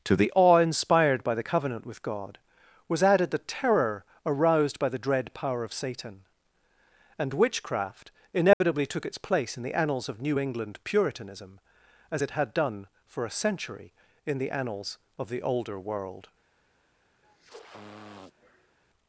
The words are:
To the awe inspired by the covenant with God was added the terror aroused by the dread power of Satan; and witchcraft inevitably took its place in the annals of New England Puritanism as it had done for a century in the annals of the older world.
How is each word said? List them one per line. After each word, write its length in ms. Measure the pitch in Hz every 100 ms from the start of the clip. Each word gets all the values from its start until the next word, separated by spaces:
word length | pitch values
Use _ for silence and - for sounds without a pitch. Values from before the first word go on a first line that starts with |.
To 100 | -
the 160 | 185 208
awe 220 | - 180 170
inspired 640 | 165 156 - 165 151 131
by 120 | 131
the 80 | 113
covenant 440 | - 170 139 113 120
with 160 | 107
God 380 | - 104 98 - _ _ _ _ _
was 160 | 160
added 280 | 190 196 180
the 80 | 156
terror 680 | - - 262 202 117 101 _ _ 165
aroused 540 | 143 165 160 147 -
by 100 | 135
the 100 | 123
dread 340 | 131 131 120
power 320 | - 139 123 113
of 80 |
Satan; 500 | - 131 123 117 98 95 _ _ _ _ _ _ _ _ -
and 160 | 139
witchcraft 760 | 139 247 - - 113 95 - - _ _
inevitably 520 | 185 170 202 175 147 139
took 200 | 160 -
its 120 | -
place 400 | - 180 117 -
in 60 |
the 100 | 120
annals 340 | - 156 135 -
of 140 | 110
New 180 | 143 139
England 400 | 139 117 107 101
Puritanism 760 | - 208 175 - 98 98 95 98 _ _ _ _ _
as 120 | 156
it 100 | 139
had 220 | 147 143
done 340 | - 143 101 98 _ _
for 180 | -
a 60 | 113
century 600 | - 214 190 - 104 95 _ _ _
in 120 | - 135
the 140 | 131
annals 480 | 139 127 101 101 - _ -
of 120 | 110
the 120 | 120
older 380 | - 123 110 98
world. 500 | 95 104 95 95 - _ _ _ _ _ _ _ _ _ _ _ _ - - 107 104 107 104 101 95 _ _ _ _ _ _ _